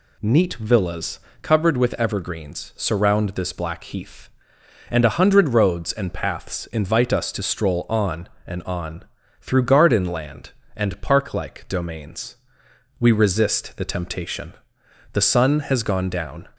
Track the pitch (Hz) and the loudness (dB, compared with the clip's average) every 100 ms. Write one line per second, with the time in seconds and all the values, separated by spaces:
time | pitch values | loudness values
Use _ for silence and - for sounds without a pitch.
0 | _ _ 104 135 185 - 110 117 90 85 | _ _ 2 2 2 -4 4 4 4 -4
1 | - - - - - 156 165 131 123 - | -8 -12 -20 -18 0 2 4 2 0 0
2 | 113 104 85 82 73 - - - - 104 | -2 -2 -4 -10 -10 -14 -16 -8 -4 0
3 | 101 104 104 95 90 - 85 85 - 143 | 2 2 0 -2 -6 -4 -6 -6 -8 -10
4 | - - - _ _ _ _ - - 120 | -10 -16 -20 _ _ _ _ -20 -2 2
5 | 117 - 196 196 160 113 101 87 82 - | 2 4 4 6 4 4 4 2 -6 -6
6 | 92 - 101 87 - - - 110 95 113 | -4 -4 -4 -4 -8 -12 -6 -4 0 2
7 | 123 92 - - - - 101 87 - 110 | 2 0 -2 -6 -6 -2 0 0 -2 -2
8 | 101 80 - - - 90 92 90 80 82 | -2 -4 -10 -18 -10 -8 -4 -6 -6 -10
9 | - _ _ _ - 131 123 139 165 113 | -16 _ _ _ 0 0 4 6 6 4
10 | 90 85 73 - - - - - 101 90 | 2 -2 -8 -14 -18 -20 -20 -4 -4 -4
11 | - 139 - 95 76 - - 92 85 80 | 0 0 2 -6 -6 -12 -6 -4 -4 -8
12 | 76 - - - _ _ _ _ _ _ | -12 -14 -16 -18 _ _ _ _ _ _
13 | 117 107 104 95 107 - - - 95 90 | 2 6 4 4 0 0 -8 -8 -6 -4
14 | 87 - 85 - 78 - _ _ _ _ | -6 -8 -8 -10 -10 -16 _ _ _ _
15 | - 104 - 120 131 151 - 127 110 95 | -6 -2 2 4 4 2 0 -2 0 -2
16 | 92 90 78 78 92 | -2 -4 -6 -12 -16